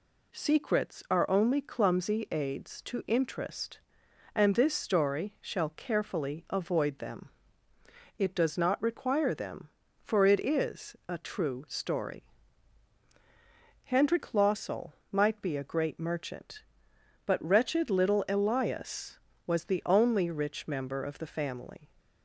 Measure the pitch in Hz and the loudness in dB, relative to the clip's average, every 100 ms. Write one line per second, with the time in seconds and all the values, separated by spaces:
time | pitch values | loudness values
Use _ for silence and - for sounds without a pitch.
0 | _ _ _ - - 302 - 160 - - | _ _ _ -6 2 2 4 2 2 -8
1 | - 185 - 196 226 285 - - 196 180 | 0 2 4 4 4 2 -2 2 2 2
2 | 180 220 220 156 139 143 - - - 247 | 0 -2 -2 -2 -2 -4 -8 -14 -8 -8
3 | - 240 262 - - - - - _ _ | 0 0 0 -4 -8 -8 -12 -14 _ _
4 | _ _ - - 202 196 294 - - 180 | _ _ -8 2 4 4 2 0 0 2
5 | 143 143 202 _ - 196 156 - - 214 | 2 0 -6 _ -8 -4 -4 -4 -2 -2
6 | 214 170 139 156 - 190 175 175 147 139 | 0 -4 -4 -6 -4 -4 0 2 2 -2
7 | 117 117 - _ _ _ _ _ - - | -10 -10 -16 _ _ _ _ _ -20 -20
8 | - _ 190 185 165 - 170 202 233 226 | -20 _ -4 0 0 0 0 0 -2 -2
9 | 254 285 285 151 98 85 - _ _ _ | -2 0 0 -2 -6 -8 -14 _ _ _
10 | - 214 196 202 - 302 151 - - - | -2 2 4 4 2 -2 -2 -6 -16 -16
11 | - 175 - - 156 127 147 - - 143 | -10 -10 -8 -2 -2 -2 -8 -8 -4 -4
12 | 104 - _ _ _ _ _ _ _ _ | -4 -10 _ _ _ _ _ _ _ _
13 | _ _ _ _ _ _ _ _ - 254 | _ _ _ _ _ _ _ _ 0 2
14 | 285 311 - 208 202 208 - 117 151 _ | 4 2 0 2 2 0 -6 -8 -8 _
15 | _ 196 208 214 190 143 139 165 160 - | _ 2 2 2 -4 -4 -2 0 -2 -2
16 | 165 170 - - - - _ _ _ _ | -4 -4 -6 -12 -14 -20 _ _ _ _
17 | _ _ - - 165 202 254 330 302 185 | _ _ -2 -2 4 2 4 -2 0 2
18 | 185 208 - 202 202 254 208 - - - | 4 2 2 0 2 0 0 -4 -8 -10
19 | - - _ _ - 170 - 190 - 196 | -12 -18 _ _ -2 -2 0 -2 4 4
20 | 240 220 175 156 147 - - 139 131 135 | 6 2 0 -2 -4 -4 -6 -4 -4 -4
21 | 139 143 160 - 143 123 - - 147 _ | -6 -8 -8 -4 -4 -6 -10 -16 -20 _
22 | _ _ | _ _